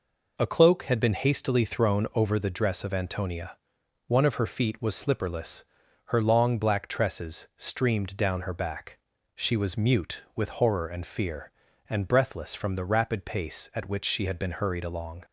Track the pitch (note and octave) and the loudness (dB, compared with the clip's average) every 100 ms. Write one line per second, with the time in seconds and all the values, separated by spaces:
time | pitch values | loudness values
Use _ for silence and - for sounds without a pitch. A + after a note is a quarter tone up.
0 | _ _ _ - A#2 - E3 F3+ - A#2+ | _ _ _ -4 -2 6 6 6 0 2
1 | A2+ G2+ C#3 C#3+ - B2 A2+ - A2 G2+ | 2 2 2 0 2 2 2 2 2 2
2 | A2+ - G#2 G#2 G2 F2 G#2 - G2 F#2+ | 0 0 2 2 0 0 0 0 -2 -4
3 | F2+ - F#2+ E2+ E2+ - _ _ _ _ | -4 -4 -4 -4 -8 -16 _ _ _ _
4 | _ B2 D3 - G#2+ - A#2 - A2+ - | _ 2 2 0 -4 0 -2 0 -2 -2
5 | - C3 F#2 E2+ - - - _ _ _ | -2 -2 -2 -4 -4 -6 -8 _ _ _
6 | - A#2 G#2+ A2+ A#2+ A#2 G#2+ G2+ - - | -2 0 4 4 4 2 0 0 -2 -2
7 | G#2 - E2 D#2+ - _ - - B2 A2 | 0 -2 -4 -6 -6 _ -4 0 2 2
8 | F#2+ G2 G2+ F#2 F#2 F2 E2+ D2+ - - | -2 -2 0 0 -4 -4 -4 -6 -14 -20
9 | _ _ _ - - A2+ G2 A2 A2 A#2+ | _ _ _ -6 -2 0 0 0 2 2
10 | D#2+ - - - G#2 - A#2+ G2 E2 F2 | 0 -10 -10 -4 -4 2 2 2 -2 -6
11 | F2 - F#2 D2 - _ _ _ _ G#2+ | -6 -4 -4 -4 -12 _ _ _ _ -4
12 | F#2 B2+ B2+ F2+ D#2 - G2+ F#2 F2+ A2 | 4 4 4 -4 -8 -4 -4 -4 0 0
13 | A#2 G#2 - G#2 D#2+ - - A#2 F#2+ G2 | 0 -4 -4 -6 -4 -6 -6 -6 -4 -4
14 | - - F#2 F2 F#2 E2+ G2+ F2+ E2+ E2+ | -2 -2 -2 -2 -4 -2 -2 -2 -4 -6
15 | E2 E2+ - | -8 -12 -16